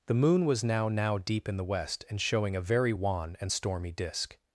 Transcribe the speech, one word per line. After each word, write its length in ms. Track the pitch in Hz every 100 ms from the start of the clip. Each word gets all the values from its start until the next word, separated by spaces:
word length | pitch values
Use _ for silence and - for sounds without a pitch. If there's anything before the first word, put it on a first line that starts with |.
| -
The 60 |
moon 300 | 120 147 180
was 180 | 165 120
now 260 | 117 113 110
now 300 | 107 107 104
deep 280 | 92 110 -
in 100 | 95
the 60 |
west 420 | 92 95 78 - -
and 100 | 104
showing 360 | - 113 104
a 60 | 95
very 320 | 87 117 127
wan 440 | 101 98 92 80 87
and 120 | 92
stormy 420 | - 101 92 87
disk. 440 | 82 87 - - - _